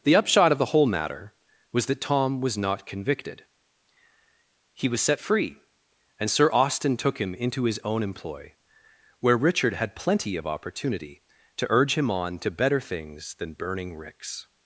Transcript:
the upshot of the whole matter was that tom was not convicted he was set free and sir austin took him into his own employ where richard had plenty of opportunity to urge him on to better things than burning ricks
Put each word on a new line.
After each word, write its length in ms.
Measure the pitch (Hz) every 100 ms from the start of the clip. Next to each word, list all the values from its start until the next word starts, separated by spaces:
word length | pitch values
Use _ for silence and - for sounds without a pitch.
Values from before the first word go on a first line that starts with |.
the 120 | 143
upshot 360 | 175 - 208 170
of 60 | 143
the 80 |
whole 220 | 131 156 139
matter 460 | 87 78 71 101 _ _ _ _
was 140 | 120
that 160 | 120 139
tom 400 | - 143 135 135
was 160 | 127 104
not 280 | 98 98
convicted 600 | - 98 101 143 - - _ _ _ _ _ _ _ _ _ _ _ _ _
he 140 | - 131
was 140 | 117
set 180 | - 143
free 380 | - 214 104 - _ _ _ _ _ _
and 100 | 107
sir 220 | - 151
austin 460 | 117 135 - 143 123
took 220 | 139 -
him 140 | 98
into 300 | 90 123 131
his 160 | 117 104
own 200 | 107 113
employ 500 | 104 95 82 71 71 _ _ _ _ _ _ _
where 160 | 120 120
richard 360 | 151 180 123
had 200 | 92 107
plenty 400 | - - 202 107
of 120 | 85 78
opportunity 760 | 76 90 - 139 98 73 71 _ _ _
to 120 | - -
urge 240 | 117 139
him 180 | 156 131
on 280 | 92 87 87
to 120 | 107
better 300 | 85 135 139
things 540 | - 87 78 76 -
than 180 | - 82
burning 420 | 78 90 95 90
ricks 520 | 78 78 _ - - - _